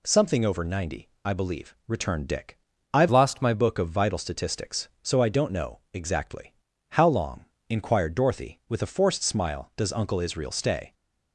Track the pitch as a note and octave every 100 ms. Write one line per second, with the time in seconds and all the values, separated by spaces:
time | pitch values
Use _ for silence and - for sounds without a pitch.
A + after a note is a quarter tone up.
0 | - G#3 G3+ C3+ A2 F2 E2+ F#2+ E2+ A#1
1 | - _ G2+ F#2+ F#2 E2 - _ - A2
2 | - D#2+ C2+ C#2 - _ _ _ _ C#3
3 | E3+ B2+ C3+ - B2 A2 A#2 - E2+ D#2+
4 | G#2 F2+ - E2+ F2 - - - - _
5 | - C3 A#2 C3+ D3+ F#2 B1+ - _ F#2
6 | D#2+ D#2+ C#2+ - - _ _ _ _ -
7 | E3 A2+ D2 A#1+ - _ _ A2+ - A2
8 | D#2+ E2+ C3 - A1 - _ A#2 G#2 -
9 | F#3+ - - A2 E2+ C#2+ - - G#2 G#2
10 | G#2 F#2+ F2 E2+ C2+ - A#2+ D#2 - _
11 | _ _ _